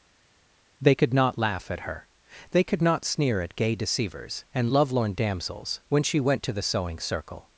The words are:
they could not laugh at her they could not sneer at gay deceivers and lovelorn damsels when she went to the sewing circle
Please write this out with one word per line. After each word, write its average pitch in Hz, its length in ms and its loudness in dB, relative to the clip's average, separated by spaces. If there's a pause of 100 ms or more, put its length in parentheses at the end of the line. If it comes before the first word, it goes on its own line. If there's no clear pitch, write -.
(800)
they 135 140 6
could 123 180 2
not 131 260 2
laugh 104 320 -2
at 87 100 -6
her - 260 -10 (440)
they 180 120 4
could 180 180 -2
not 165 220 2
sneer 123 380 0
at 85 160 -6
gay 113 180 2
deceivers 98 720 -6 (100)
and 120 140 2
lovelorn 127 440 2
damsels 98 760 -4
when 147 140 2
she 147 180 0
went 127 220 2
to 117 100 -4
the 101 100 -4
sewing 87 360 -2
circle - 480 -6 (120)